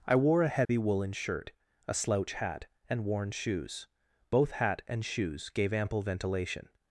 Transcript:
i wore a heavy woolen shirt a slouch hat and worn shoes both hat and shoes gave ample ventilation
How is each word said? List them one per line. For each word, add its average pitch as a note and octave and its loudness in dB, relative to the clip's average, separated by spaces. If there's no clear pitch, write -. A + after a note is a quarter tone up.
i B2+ 4
wore D3+ 6
a E3 4
heavy A#2+ 2
woolen G2 2
shirt - -6
a - -2
slouch G2+ 0
hat E2+ -6
and A2+ 0
worn G2+ 0
shoes F#2 -4
both C#3+ 4
hat G#2 0
and A2+ -4
shoes D#2+ -4
gave G2+ 0
ample G#2+ -2
ventilation F#2+ -4